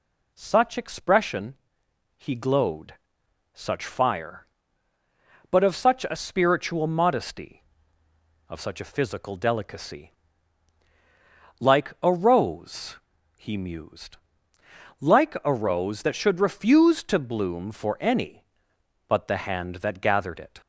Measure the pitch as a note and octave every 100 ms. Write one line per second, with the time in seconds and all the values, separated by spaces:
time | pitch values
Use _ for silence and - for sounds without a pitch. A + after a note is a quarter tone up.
0 | _ _ _ _ - A3 A#3 - - -
1 | - G3+ - G2+ G#2+ C3+ _ _ _ _
2 | _ _ - B2 B2+ C#3 G#2+ D#2 D#2 -
3 | _ _ _ _ _ - - F2+ - -
4 | B2+ F#2 D#2+ - _ _ _ _ _ _
5 | _ _ _ _ _ F3+ G3 - B3+ B3+
6 | - D#3+ - F#3+ F3 F3 - E3+ D#3 D#3+
7 | F3 C3+ - - - - _ _ _ _
8 | _ _ _ _ _ E2 G#2+ F#2 G2 -
9 | C3+ G2 - F#2+ A#2 A2+ G2+ F#2 - C#2+
10 | D#2+ _ _ _ _ _ _ _ _ _
11 | _ _ _ _ - _ B2 C#3 - -
12 | F3 F3+ G#3 B3 A2 D#2+ - - - -
13 | _ _ _ _ - G#2 F#2 E2 D2+ -
14 | - - _ _ _ _ _ - - _
15 | C#3+ A3+ D#4 - D3 B2+ G#2 F2 F#2+ G#2+
16 | D3+ - G#3 F3 G3 - G3+ D4+ E4 D#4+
17 | - F#3 B2 A2+ F#2+ E2+ G2 - G#2+ -
18 | F#3+ A#3+ E2+ - _ _ _ _ _ _
19 | _ A2 - G2 - F#2 F2 F2 G#2 F#2
20 | G#2+ G2+ F2+ E2 D2+ -